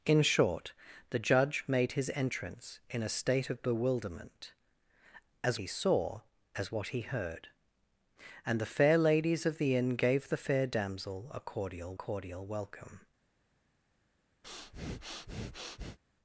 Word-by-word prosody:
In 155 0 +7
short, 145 - +4 0.4
the 125 - 0
Judge 130 +6 +4
made 125 -2 +3
his 140 -2 -1
entrance 130 -1 -4
in 120 -2 -3
a 105 - -3
state 130 +3 +1
of 120 - -6
bewilderment, 120 -6 -2 0.9
as 125 -2 +1
he 100 -4 -5
saw - - +1 0.3
as - - -4
what - - -4
he - - -3
heard, - - -6 1.0
and 115 -1 0
the 110 - -4
fair 150 +3 +7
ladies 160 0 +4
of 160 -1 0
the 135 -4 +3
inn 125 0 +2
gave 135 +3 +3
the - - 0
fair 135 -2 +1
damsel 95 -5 -4
a - - -8
cordial 90 -1 -7
cordial 95 -1 -7
welcome. 105 -1 -9
125 Hz, 125 wpm, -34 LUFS, 105-135 Hz, 1.0 s, In